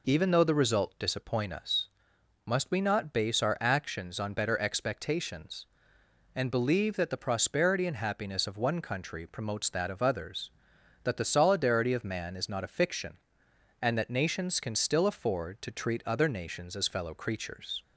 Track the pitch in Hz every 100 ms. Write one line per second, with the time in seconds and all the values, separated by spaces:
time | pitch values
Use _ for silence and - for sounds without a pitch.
0 | - 151 185 170 160 147 127 110 92 _
1 | 104 - - 113 101 78 - - - _
2 | _ _ _ _ - 123 - 180 196 208
3 | 151 117 110 110 107 - 117 139 - -
4 | 90 87 101 101 107 110 104 - 110 104
5 | - 160 - 80 76 - - _ _ _
6 | _ _ _ 127 127 123 123 180 214 196
7 | 170 127 - 117 - 139 175 190 180 123
8 | 110 101 101 95 - 101 123 170 - 98
9 | - 82 82 - 107 104 - 92 90 92
10 | 127 113 80 - - _ _ _ _ _
11 | 123 - 113 147 170 196 131 113 120 123
12 | 104 90 85 92 - 98 92 - 175 -
13 | 82 - _ _ _ _ _ _ 120 113
14 | - 123 160 - 180 - 131 110 - 151
15 | 196 - - 92 85 104 - - - 117
16 | - 113 156 104 82 - 87 98 95 98
17 | 85 78 - 110 - - - - _